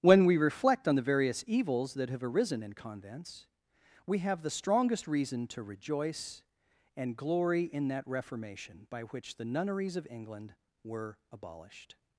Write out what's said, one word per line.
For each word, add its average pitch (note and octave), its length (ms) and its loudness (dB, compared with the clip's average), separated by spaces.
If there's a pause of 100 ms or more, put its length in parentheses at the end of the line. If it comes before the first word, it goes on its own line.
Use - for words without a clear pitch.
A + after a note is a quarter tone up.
When F#3 240 12
we F3 120 8
reflect D#3 500 2
on D3 80 6
the C3+ 80 4
various C3+ 440 2
evils D3 480 0
that C3 140 -2
have B2+ 160 -6
arisen B2+ 380 -2
in G#2 100 -10
convents, G#2+ 760 -14 (580)
we G3 140 0
have F#3 220 -2
the D#3 80 -2
strongest A#3 560 2
reason C3+ 420 -2
to - 140 -10
rejoice D3 800 -6 (520)
and B2 220 -6
glory E3+ 460 0
in C#3+ 240 -4
that C3+ 200 -4
reformation A2 800 -8
by A#2 140 -10
which A#2 340 -12
the A2+ 80 -10
nunneries F#3 540 -4
of D#3 120 -10
England G#2+ 440 -12 (300)
were A2 340 -8 (140)
abolished. F#2 640 -16 (240)